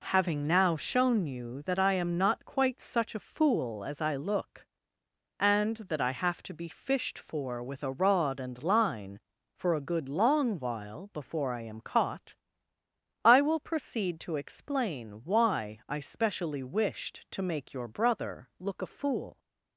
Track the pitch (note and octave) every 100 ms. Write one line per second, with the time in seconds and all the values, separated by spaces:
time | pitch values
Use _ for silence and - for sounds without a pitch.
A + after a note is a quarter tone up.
0 | - F#3+ F3+ D3 D3 F3+ F#3+ D#3+ - B3
1 | B3+ A#3 D#3 B2+ A#2+ C3 D3+ F3+ F#3+ F#3+
2 | F3 F3 F#3+ - - - C4 B3+ - A#3+
3 | A3 G#3 - - D#4 F#3+ B2 G#2+ G#2 D3
4 | D#3 C#3 E3+ G#3 - - _ _ _ _
5 | _ _ _ _ G3+ G#3 G#3+ A3+ F#3+ C#3+
6 | B2+ C3+ F3+ F3 - D#3 E3 - - C4+
7 | - - - D#3 C3 A#2+ B2 C#3 C#3 C3+
8 | F#3+ F#3+ D3 C3 B2+ B2 D3+ A3 G3+ A2+
9 | G2 G2 _ _ _ _ F3+ D#3 C#3 E3+
10 | C3+ D3+ A#3 D4+ B3+ F3+ B2 A2+ G#2 A2+
11 | G3+ D#3 - E3 C#3 A#2+ A2+ A2 - -
12 | D3 D3 - - _ _ _ _ _ _
13 | _ _ A3 C4 D4 D#4 - D#4+ - A#3
14 | F#3 E3 - D3+ C#3+ - - C#4 A3+ C3+
15 | A2 G#2 C3+ G#3+ A3+ C#3+ G#2+ G#2 - D3
16 | - - A3 - E3 C#3+ B2+ F3+ G3+ -
17 | - - - - F3+ D#3+ - C3 A#2+ A2
18 | A#3+ A3+ A2 E2 C3 _ F#3 - - -
19 | C#4+ A3+ G2+ - _ _ _